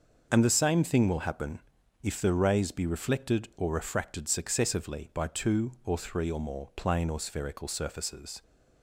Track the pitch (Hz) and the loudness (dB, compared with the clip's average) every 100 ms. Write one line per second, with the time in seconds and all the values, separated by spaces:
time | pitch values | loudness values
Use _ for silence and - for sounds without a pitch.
0 | _ _ _ 117 117 - 151 170 156 131 | _ _ _ 6 6 4 4 4 4 4
1 | 104 82 - - 73 90 - _ _ _ | 4 2 -2 -4 -6 -8 -16 _ _ _
2 | 107 - 98 90 95 101 95 - 87 82 | -6 0 2 4 4 4 0 -2 -2 -2
3 | - 131 - 117 107 - 85 80 - - | -2 -4 0 -2 -2 -4 -2 -2 -2 -4
4 | - - 73 - - - 117 90 - 76 | -4 -8 -4 -4 -2 -2 0 -2 -6 -10
5 | 76 - 80 - 117 107 117 - - 87 | -8 -6 -4 -2 0 2 0 -6 -4 -4
6 | - 87 82 78 73 69 69 - 90 85 | -2 -2 -2 -2 -6 -8 -10 -4 0 2
7 | 82 78 - 80 71 - - - - - | 0 -2 -6 -6 -6 -8 -8 -4 -6 -6
8 | - - - - _ _ _ _ | -10 -10 -14 -16 _ _ _ _